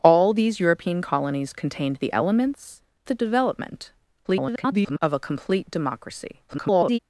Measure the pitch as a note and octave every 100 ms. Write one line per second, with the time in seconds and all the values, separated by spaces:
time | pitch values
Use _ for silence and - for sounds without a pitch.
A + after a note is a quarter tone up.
0 | E3 E3 F#3+ A3 A3 G#3+ E3+ E3+ F3+ F3
1 | F3 C#3+ C#3+ C#3 C#3 - D3 - C#3 C3+
2 | C3+ - E3 A3+ C4 C#4 - - _ _
3 | - B3 A3+ B3 B3+ - - - - _
4 | _ _ - F#3+ C3+ A#3 C4 G3+ G3 D3
5 | D#3 - - C#3+ - F#3+ - E3 C#3 A#2
6 | - - - - _ - - F#3+ G3 A#3